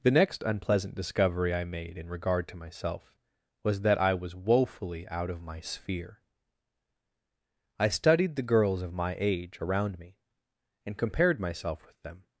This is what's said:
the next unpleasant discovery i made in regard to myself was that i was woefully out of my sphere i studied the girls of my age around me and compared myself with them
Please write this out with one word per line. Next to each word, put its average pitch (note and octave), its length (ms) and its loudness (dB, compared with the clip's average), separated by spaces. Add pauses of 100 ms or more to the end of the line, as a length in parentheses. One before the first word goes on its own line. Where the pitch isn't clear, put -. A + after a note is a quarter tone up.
the B2+ 80 6
next - 320 4
unpleasant G#2 520 0
discovery F2+ 580 0
i F2 100 -2
made E2+ 320 -8
in E2+ 140 -10
regard F2 380 -2
to - 100 -14
myself E2+ 580 -10 (460)
was G2+ 200 0
that G#2 180 4
i F#2+ 160 4
was F2 180 -8
woefully F#2 760 0
out F2 200 -4
of E2+ 140 -6
my E2 160 -10
sphere - 640 -8 (1600)
i G#2+ 100 2
studied E3 480 4
the B2 140 -4
girls G2+ 320 4
of F2 140 -6
my F2+ 240 -2
age F#2 420 -2
around F#2+ 380 -2
me F2 180 -18 (680)
and G#2+ 100 -8
compared D3 420 0
myself F2 460 -6
with - 160 -20
them F2 220 -14 (160)